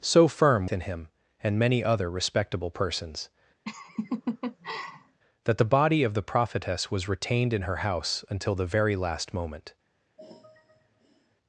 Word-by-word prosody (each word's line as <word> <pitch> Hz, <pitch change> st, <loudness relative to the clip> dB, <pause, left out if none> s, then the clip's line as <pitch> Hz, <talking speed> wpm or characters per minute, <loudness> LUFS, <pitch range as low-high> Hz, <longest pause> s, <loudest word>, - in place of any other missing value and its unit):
So 165 Hz, -1 st, +8 dB
firm 135 Hz, -8 st, +4 dB
in 100 Hz, -5 st, -3 dB
him 85 Hz, -4 st, -8 dB, 0.3 s
and 105 Hz, -1 st, 0 dB
many 120 Hz, +1 st, +4 dB
other 110 Hz, -6 st, +1 dB
respectable 90 Hz, 0 st, -1 dB
persons, 80 Hz, -3 st, -4 dB, 2.1 s
that 115 Hz, -3 st, +2 dB
the 115 Hz, -2 st, +3 dB
body 150 Hz, +2 st, +6 dB
of 115 Hz, -, +1 dB
the 110 Hz, -2 st, -1 dB
Prophetess 100 Hz, -4 st, -1 dB
was 100 Hz, -2 st, -2 dB
retained 120 Hz, +4 st, 0 dB
in 110 Hz, -, +1 dB
her 95 Hz, -1 st, -3 dB
house -, -, -1 dB
until 100 Hz, 0 st, -2 dB
the 95 Hz, -1 st, -1 dB
very 105 Hz, +2 st, +2 dB
last 85 Hz, -4 st, -4 dB
moment. 80 Hz, -3 st, -8 dB
105 Hz, 130 wpm, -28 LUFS, 90-120 Hz, 2.1 s, So